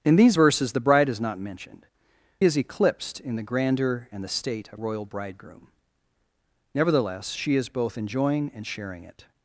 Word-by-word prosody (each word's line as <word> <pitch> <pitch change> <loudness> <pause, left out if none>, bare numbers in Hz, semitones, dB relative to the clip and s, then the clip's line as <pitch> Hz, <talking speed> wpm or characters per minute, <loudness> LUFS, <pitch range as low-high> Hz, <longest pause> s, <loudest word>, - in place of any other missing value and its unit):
In 155 +1 +6
these 230 +3 +8
verses 150 - +4
the 135 - -1
bride 140 +2 +6
is 115 -4 -4
not 110 -4 -4
mentioned; 95 -1 -13 0.6
is 170 -5 +5
eclipsed 135 - -1
in 120 - -7
the 110 - -5
grandeur 130 +1 -1
and 100 -1 -10
the 95 - -10
state 110 +1 -4
of 105 - -16
royal 110 -1 -6
Bridegroom; 100 -2 -12 1.1
nevertheless, 130 - +1
she 145 -2 -1
is 130 -3 0
both 120 -1 -4
enjoying 140 +7 -1
and 105 0 -12
sharing 95 -6 -9
it. - - -23
120 Hz, 170 wpm, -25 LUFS, 105-140 Hz, 1.1 s, these